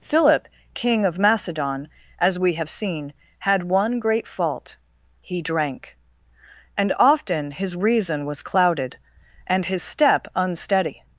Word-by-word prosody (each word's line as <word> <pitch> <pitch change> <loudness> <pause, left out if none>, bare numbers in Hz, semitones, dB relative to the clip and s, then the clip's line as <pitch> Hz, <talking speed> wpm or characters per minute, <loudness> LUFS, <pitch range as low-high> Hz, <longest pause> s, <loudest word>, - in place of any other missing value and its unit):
Philip, 310 0 +3 0.3
King 230 -3 +1
of 180 -1 -1
Macedon, 155 -10 +1 0.3
as 180 +1 +2
we 180 -2 +2
have 160 -1 -3
seen, 155 -9 -3 0.2
had 195 -1 +1
one 195 +7 0
great 225 0 0
fault. - - -5 0.4
He 180 -2 -6
drank; 150 - -4 0.8
and 200 -1 +2
often 180 - +3
his 180 +3 -4
reason 185 -7 +1
was 145 0 -3
clouded, 170 -9 +1 0.5
and 185 -1 0
his 185 -2 0
step 295 -2 +3
unsteady. 185 0 0
185 Hz, 130 wpm, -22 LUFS, 160-210 Hz, 0.8 s, Philip